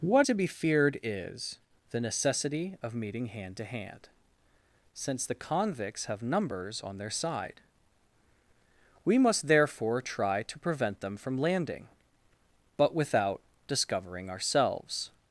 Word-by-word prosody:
What 265 - +7
to 265 -3 +3
be 190 -5 +2
feared 150 -4 +3
is, 100 -6 -6 0.3
the 120 - -1
necessity 145 - 0
of 120 0 -6
meeting 115 +2 -5
hand 100 -4 -11
to 115 - -6
hand, 105 -2 -10 0.9
since 130 -2 -2
the 125 - -3
convicts 155 - -2
have 105 0 -6
numbers 115 - -2
on 95 +1 -9
their 105 +2 -8
side. 165 +8 -3 1.4
We 255 - +6
must 225 - +5
therefore 135 -6 +5
try 100 -5 0
to 155 - -10
prevent 140 - -1
them 100 +1 -6
from 130 +3 -4
landing, 170 +2 0 0.9
but 145 +4 +5
without 140 -11 +2 0.2
discovering 90 +1 -1
ourselves. 95 0 +1
125 Hz, 130 wpm, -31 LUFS, 100-160 Hz, 1.4 s, What